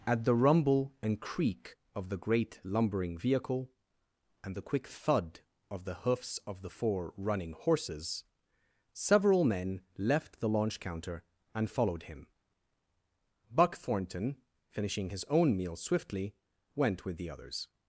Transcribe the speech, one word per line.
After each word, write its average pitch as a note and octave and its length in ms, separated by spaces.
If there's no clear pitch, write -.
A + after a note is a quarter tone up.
At A#2 180
the B2 80
rumble C3+ 680
and G#2+ 160
creak - 560
of F#2+ 160
the G2 80
great A2 460
lumbering F#2+ 560
vehicle C3 500
and F#2+ 120
the G2 60
quick - 260
thud G2 540
of F#2 160
the F#2 80
hoofs - 540
of F#2+ 160
the F#2 80
four G2 440
running F#2+ 380
horses - 720
several G3 520
men F#2+ 360
left B2 420
the A2+ 100
launch G#2+ 300
counter E3 440
and A2 140
followed F#2+ 340
him. C#2+ 240
Buck E3 280
Thornton, G2+ 600
finishing G2+ 420
his F#2+ 160
own D#3 300
meal F2+ 200
swiftly, G2+ 580
went A2+ 320
with F2 120
the F2 120
others. B1+ 400